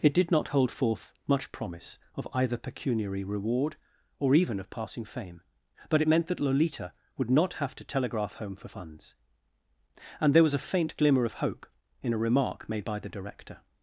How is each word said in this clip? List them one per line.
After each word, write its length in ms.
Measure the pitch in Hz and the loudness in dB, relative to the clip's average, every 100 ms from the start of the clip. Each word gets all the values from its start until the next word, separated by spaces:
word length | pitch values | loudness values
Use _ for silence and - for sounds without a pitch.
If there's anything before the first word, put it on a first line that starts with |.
It 140 | 151 | 6
did 160 | 156 175 | 4 4
not 180 | 160 - | 2 2
hold 220 | 143 127 | 2 2
forth 420 | - 117 110 - _ - | 2 0 0 -8 _ 0
much 240 | 139 - | 0 0
promise 480 | - 104 85 - - _ | -8 -8 -8 -12 -18 _
of 120 | - - | -10 -4
either 240 | 131 127 117 | -2 -2 -2
pecuniary 680 | - - 139 113 104 98 | -6 -4 -2 0 0 -4
reward 520 | 98 101 104 123 151 - _ _ _ _ | -2 -2 0 0 -2 -6 _ _ _ _
or 160 | 139 | 4
even 240 | 147 156 101 | 4 4 -2
of 100 | 92 | -6
passing 360 | - 110 - | -8 -8 -8
fame, 360 | 107 131 95 87 _ _ _ _ - | -8 -8 -8 -12 _ _ _ _ -2
but 120 | 156 | 2
it 80 | 156 | 4
meant 200 | 160 165 | 4 2
that 140 | 180 | -2
Lolita 520 | 143 135 165 - 90 _ _ - | 0 2 0 -2 -10 _ _ -4
would 140 | 117 | 2
not 240 | 131 175 | 4 2
have 200 | - 143 | -2 -6
to 100 | - | -6
telegraph 500 | - 139 123 113 104 | -4 -2 0 -2 -4
home 200 | - 101 | -4 -8
for 140 | 95 - | -8 -10
funds 500 | 107 85 78 - _ _ _ _ _ _ _ _ - - - | -10 -12 -14 -20 _ _ _ _ _ _ _ _ -20 -20 0
and 140 | 151 | 4
there 100 | 147 | 6
was 100 | 160 | 6
a 40 | 135 | 2
faint 360 | - 185 160 - | 0 -2 -2 2
glimmer 260 | 147 135 | 4 4
of 120 | 117 - | 2 -2
hope 300 | 131 - - _ _ _ | -4 -4 -16 _ _ _
in 100 | 120 | -4
a 60 | 113 | 0
remark 500 | 113 127 110 - - | 2 2 2 -4 -6
made 180 | 110 | -6
by 140 | 101 104 | -4 -6
the 100 | 95 | -6
director. 520 | 98 98 - - 87 _ _ | -8 -10 -12 -16 -16 _ _